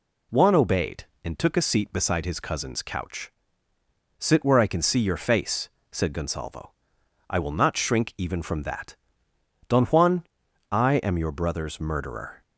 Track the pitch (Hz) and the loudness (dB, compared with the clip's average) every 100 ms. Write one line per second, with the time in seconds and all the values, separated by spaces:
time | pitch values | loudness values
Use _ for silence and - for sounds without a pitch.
0 | _ _ _ 117 190 180 98 92 62 - | _ _ _ 4 6 6 4 2 0 -8
1 | - _ 85 80 160 175 - 113 - 92 | -18 _ -8 -2 0 0 0 0 0 -4
2 | - 85 87 82 - 78 69 64 - - | -2 -2 -4 -8 -6 -6 -6 -10 -8 -10
3 | - - - _ _ _ _ _ _ _ | -8 -12 -14 _ _ _ _ _ _ _
4 | _ _ - 156 135 131 104 87 - 131 | _ _ 0 2 4 4 4 0 0 0
5 | 104 85 - 113 - - - _ _ - | 0 -2 0 0 0 -8 -10 _ _ -4
6 | 87 71 71 - 58 - - _ _ _ | -2 -2 -6 -8 -8 -14 -20 _ _ _
7 | _ _ _ 92 143 76 151 - - 113 | _ _ _ -4 -2 0 0 0 0 0
8 | 117 - 90 87 - 80 71 - - - | 0 -4 -4 -4 -4 -4 -4 -8 -12 -20
9 | _ _ _ _ _ _ _ 123 120 160 | _ _ _ _ _ _ _ 2 4 4
10 | 175 180 - _ _ _ _ 104 127 143 | 4 2 -4 _ _ _ _ 0 2 2
11 | 101 87 80 76 85 82 78 - 78 76 | 2 0 -2 -2 -2 -2 -6 -4 -2 -2
12 | 67 57 57 - _ | -4 -10 -12 -16 _